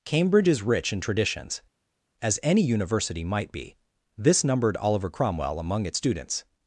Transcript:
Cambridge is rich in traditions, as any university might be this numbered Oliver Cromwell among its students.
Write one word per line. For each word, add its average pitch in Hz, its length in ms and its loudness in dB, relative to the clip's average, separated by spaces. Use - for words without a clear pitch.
Cambridge 180 440 4
is 135 160 4
rich 107 300 0
in 98 80 -4
traditions, 101 600 -2
as 113 200 0
any 190 180 4
university 101 640 0
might 95 280 -4
be - 220 -12
this 143 240 4
numbered 120 340 2
Oliver 101 340 0
Cromwell 80 480 -2
among 95 260 -2
its - 140 -6
students. 80 500 -4